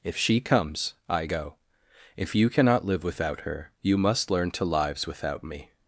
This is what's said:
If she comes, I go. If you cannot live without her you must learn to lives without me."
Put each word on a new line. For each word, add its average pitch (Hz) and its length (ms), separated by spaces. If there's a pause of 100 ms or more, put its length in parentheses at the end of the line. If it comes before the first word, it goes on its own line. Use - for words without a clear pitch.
If - 140
she 117 220
comes, 80 540 (140)
I 82 200
go. 78 300 (600)
If - 180
you 110 140
cannot 120 360
live 92 200
without 82 360
her 76 300 (120)
you 98 140
must 101 340
learn 87 220
to - 120
lives 76 420
without 73 360
me." 76 280 (160)